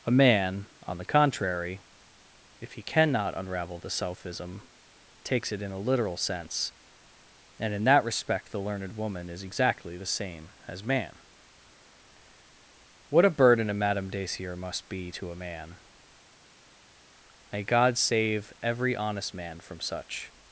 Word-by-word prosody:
A - - +2
man, 100 -7 +6 0.2
on 90 - -5
the 90 - -9
contrary, 95 -11 +2 0.8
if - - -13
he - - -11
cannot 140 -11 +2
unravel 90 -2 -5
the - - -10
sophism, 90 +1 -5 0.6
takes 125 -4 -1
it 105 -1 -5
in 100 -1 -6
a 95 - -7
literal 115 -4 0
sense, 85 0 -2 0.9
and 110 -1 -2
in 105 0 -3
that 135 +4 +8
respect 115 -1 -2
the 100 - -4
learned 100 0 -6
woman 100 -5 -5
is 85 +3 -10
exactly 95 -4 0
the 95 +1 -10
same 90 -6 -3 0.2
as 95 +3 -10
man. 130 -3 0 2.0
What 170 +5 +8
a 200 - +7
burden 120 -7 +6
a 100 - -1
Madame 100 -2 0
Dacier 95 -2 -5
must 90 0 -6
be 90 -3 -7
to 90 -3 -8
a - - -10
man! 85 -2 -10 1.8
May 105 - -3
God 120 +3 +5
save 110 -3 +2
every 120 +2 +1
honest 105 -2 -3
man 85 -2 -10
from 80 -4 -14
such! - - -6
100 Hz, 145 wpm, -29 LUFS, 90-115 Hz, 2.0 s, that